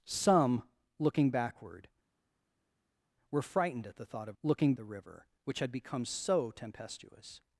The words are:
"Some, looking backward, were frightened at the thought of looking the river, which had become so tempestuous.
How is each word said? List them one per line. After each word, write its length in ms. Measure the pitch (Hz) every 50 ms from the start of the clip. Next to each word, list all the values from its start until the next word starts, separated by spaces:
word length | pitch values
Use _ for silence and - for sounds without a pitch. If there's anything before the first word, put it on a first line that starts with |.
| _
"Some, 600 | - - - - 202 190 170 143 123 123 117 - _ _ _ _ _ _
looking 320 | - 156 151 - - 143 135
backward, 580 | 123 156 120 117 - - 113 90 87 92 - - _ _ _ _ _ _ _ _ _ _ _ _ _ _ _ _ _ _ _ _ _ _ _ _ _ _ _ _
were 100 | - 147
frightened 460 | - - - 190 175 180 131 120 107 101
at 80 | -
the 100 | - 113
thought 220 | _ - 113 107 107
of 100 | 101 _
looking 320 | - 151 151 - 160 143
the 120 | 131 117 110
river, 420 | 104 104 98 - 87 85 85 - _ _ _ _
which 160 | 139 131 -
had 120 | 143 127
become 320 | 123 131 _ - - 127 120
so 460 | - - - - - 190 170 127 113
tempestuous. 880 | - - 120 107 - - 113 - - - - - - - - - - - _ _ _